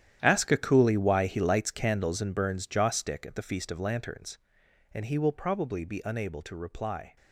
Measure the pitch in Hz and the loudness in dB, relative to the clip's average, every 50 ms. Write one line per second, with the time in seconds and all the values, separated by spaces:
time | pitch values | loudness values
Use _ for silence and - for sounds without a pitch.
0 | _ _ _ _ - 131 190 202 - - 151 - - - 139 131 123 117 107 104 | _ _ _ _ 4 4 4 4 4 2 0 0 4 6 6 8 8 8 4 4
1 | 98 101 98 95 95 95 - 104 92 87 95 107 - - - - - 113 107 101 | 4 4 4 4 2 0 0 0 2 4 2 2 0 -4 -6 -2 0 0 0 2
2 | 95 82 87 98 107 101 92 101 98 95 95 95 98 _ - 104 104 113 - - | 0 -2 -2 -2 -4 -2 -2 0 0 0 -2 -4 -8 _ 0 2 2 2 0 -2
3 | - - 73 76 - - - - - - 101 92 - - 87 82 95 101 117 120 | -6 -6 -8 -8 -10 -10 -10 -10 -6 -4 -6 -6 -4 -6 -6 -4 -4 -4 -4 -4
4 | - 98 - - - - - _ _ _ _ _ _ _ _ _ _ _ - - | -6 -8 -12 -10 -12 -16 -16 _ _ _ _ _ _ _ _ _ _ _ -10 -10
5 | 110 113 147 147 151 151 147 - - 175 196 202 165 123 107 90 82 87 101 95 | -6 -4 -2 0 0 0 0 -2 -4 -4 -2 -2 -4 -4 -4 -6 -6 -6 -8 -8
6 | - 101 113 117 107 95 80 73 73 - 95 82 85 85 - - 110 110 98 80 | -6 -6 -6 -4 -6 -6 -8 -10 -12 -12 -10 -10 -10 -10 -8 -8 -6 -6 -6 -8
7 | - - _ _ _ _ | -10 -16 _ _ _ _